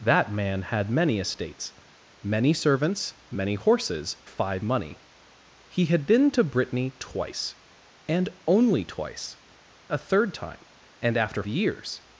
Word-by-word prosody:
That 110 -2 +4
man 100 -2 -2
had 105 +1 -2
many 130 - +2
estates 95 - -5 0.5
many 110 +9 +3
servants 155 +5 +1
many 100 +1 -2
horses 235 - +1
five - - -4
money. - - -2 0.7
He 180 -1 +1
had 165 -3 +2
been 275 +6 +6
to 245 -4 +4
Brittany 130 -1 -1
twice; - - -5 0.5
and 180 +5 +1 0.2
only 215 +9 +5
twice. - - -8 0.5
A - - 0
third 200 -1 +2
time, - - -11 0.4
and 120 0 +2
after 105 -2 0
years. 105 - -2
140 Hz, 130 wpm, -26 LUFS, -, 0.7 s, been